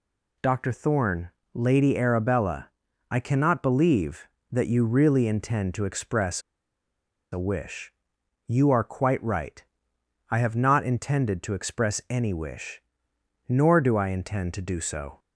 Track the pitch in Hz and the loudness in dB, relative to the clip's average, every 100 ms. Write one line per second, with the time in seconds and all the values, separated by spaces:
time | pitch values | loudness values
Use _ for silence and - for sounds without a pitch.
0 | _ _ _ _ 131 127 131 117 151 147 | _ _ _ _ -2 0 -4 -2 0 2
1 | 113 87 85 _ _ 120 120 135 139 101 | 2 -2 -6 _ _ -4 2 4 4 2
2 | 123 117 110 123 98 71 - _ _ _ | 2 2 2 0 0 -4 -10 _ _ _
3 | _ 123 - 139 156 175 135 127 175 120 | _ -4 0 0 2 0 0 2 4 4
4 | 76 76 - _ _ 123 107 120 117 123 | 0 -8 -20 _ _ -2 0 2 2 4
5 | 151 135 113 107 - 113 95 90 98 - | 4 4 2 -2 -2 -2 -2 -2 -4 -6
6 | - 117 92 - - _ _ _ _ _ | -4 -2 -2 -4 -12 _ _ _ _ _
7 | _ _ _ 92 92 92 67 - - _ | _ _ _ -4 -2 -2 -6 -14 -18 _
8 | _ _ _ _ - 120 143 123 - - | _ _ _ _ -4 2 4 2 0 -2
9 | 131 131 113 92 73 - _ _ _ _ | -2 0 -2 -4 -6 -14 _ _ _ _
10 | _ _ _ 117 120 113 131 143 120 120 | _ _ _ -2 0 0 2 2 2 -4
11 | - 143 120 90 - 95 - - 107 - | -2 -2 0 -4 -4 -6 -6 -2 -2 -2
12 | _ 123 113 85 76 60 - - _ _ | _ -4 -2 -4 -6 -10 -14 -16 _ _
13 | _ _ _ _ - 127 156 170 127 107 | _ _ _ _ -2 2 4 4 4 2
14 | 98 92 92 104 90 95 90 87 - 76 | 0 -4 -4 -4 -4 -6 -6 -6 -6 -8
15 | 71 - _ | -10 -14 _